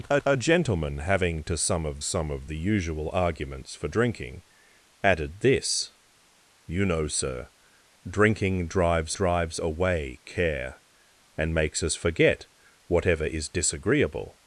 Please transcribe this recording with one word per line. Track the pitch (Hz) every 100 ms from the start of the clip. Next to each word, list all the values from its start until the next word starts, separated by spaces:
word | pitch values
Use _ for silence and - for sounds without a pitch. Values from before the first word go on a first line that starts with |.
| -
A | 143
a | 139 139
gentleman | 113 170 156 87 76 71
having | 78 98 87 82
to | 76 82
some | - 90
of | 78 71
some | - 92 78
of | 69 69
the | 78
usual | 90 107 85 76 78
arguments | 92 87 82 69 67 -
for | - 80
drinking | 95 120 - 64 73 _ _ _ _ _ _
added | 98 85 73 87
this: | 127 104 - - - _ _ _ _ _ _ _ -
'You | 85
know, | 98 82 78
Sir, | - 69 62 - _ _ _ _ _ 90
drinking | 90 107 107 98 92 85
drives | 95 85 85 80
drives | - 92 87 82 -
away | 82 78 92 87 67 62
care, | - - 85 69 64 - _ _ _ _ _ -
and | 80
makes | 80 78 -
us | 78 -
forget | 104 90 151 - - _ _ _ _
whatever | 87 92 80
is | 76 78 76
disagreeable. | 87 - 76 95 143 82 64 50 -